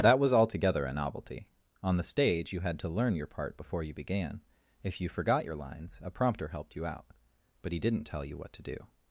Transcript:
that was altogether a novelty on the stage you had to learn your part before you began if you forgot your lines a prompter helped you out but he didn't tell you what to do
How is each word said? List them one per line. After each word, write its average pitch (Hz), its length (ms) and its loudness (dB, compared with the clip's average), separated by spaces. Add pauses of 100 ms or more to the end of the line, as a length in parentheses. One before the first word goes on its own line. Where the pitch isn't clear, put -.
that 131 160 8
was 139 160 6
altogether 95 520 6
a 65 80 -4
novelty 71 520 -4 (380)
on 92 140 2
the 87 60 0
stage 90 480 2
you 90 100 -4
had 87 180 -2
to 92 100 -4
learn 104 260 0
your 73 120 -4
part - 280 -6
before - 280 -6
you 76 100 -6
began 85 480 -4 (400)
if - 180 -4
you 90 80 -2
forgot 101 380 0
your 80 100 -6
lines 78 480 -10
a 85 60 -6
prompter 120 380 -2
helped 76 280 -10
you 80 120 -4
out - 180 -8 (560)
but 87 100 -4
he 87 60 0
didn't 113 280 0
tell 73 200 -6
you 73 100 -10
what 78 180 -12
to - 100 -18
do - 240 -8 (240)